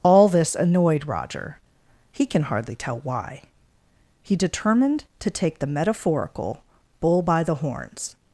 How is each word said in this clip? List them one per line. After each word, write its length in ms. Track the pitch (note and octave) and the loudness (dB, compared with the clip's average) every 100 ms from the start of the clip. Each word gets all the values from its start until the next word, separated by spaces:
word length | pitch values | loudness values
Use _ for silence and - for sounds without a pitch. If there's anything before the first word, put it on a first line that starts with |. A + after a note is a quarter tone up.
All 240 | F3+ F#3+ G#3 | 8 8 8
this 280 | F3 D#3 | 4 0
annoyed 500 | - E3+ F3+ F3 D3+ D3 | 0 2 4 4 2 -2
Roger, 520 | F2+ - - - - _ _ _ _ _ | -6 -6 -10 -12 -16 _ _ _ _ _
he 160 | - | -6
can 180 | C#4+ F3+ | -2 0
hardly 320 | D3 G#2+ A2+ | 0 -4 -6
tell 240 | A#2+ - A#2+ | -10 -8 -8
why. 380 | B2+ B2 - - - _ _ _ _ _ _ _ | -6 -8 -8 -14 -20 _ _ _ _ _ _ _
He 120 | - | -4
determined 680 | F#3+ F#3 - G#3+ A#3 C4+ D4+ - _ | 0 0 0 2 2 2 0 -6 _
to 100 | G#3+ | -6
take 320 | - E3+ - | -2 -4 -2
the 60 | C#3+ | -6
metaphorical 1000 | D3 E3+ A3 F#3+ D3+ - - F#2 - _ _ _ _ | -2 -2 -2 -2 -2 -6 -8 -10 -10 _ _ _ _
bull 220 | D#3+ F3 | 0 2
by 220 | F3 E3 | 2 0
the 120 | E3 C#3+ | 0 -4
horns. 600 | D3 B2 B2+ - - - _ | -6 -8 -14 -14 -16 -16 _